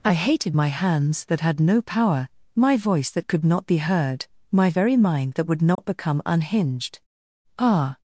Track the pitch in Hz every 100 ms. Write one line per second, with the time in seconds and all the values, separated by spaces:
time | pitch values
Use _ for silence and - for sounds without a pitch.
0 | 214 170 196 311 185 147 147 139 185 156
1 | 143 156 - 165 160 151 160 226 - 220
2 | 226 139 127 - - - 262 262 208 170
3 | 131 - - 170 160 175 - 170 160 185
4 | 139 131 - - _ 190 185 175 214 262
5 | 202 147 131 143 165 160 165 185 - 185
6 | 160 147 - 170 156 214 147 127 - -
7 | _ _ _ _ _ - 247 185 139 139
8 | _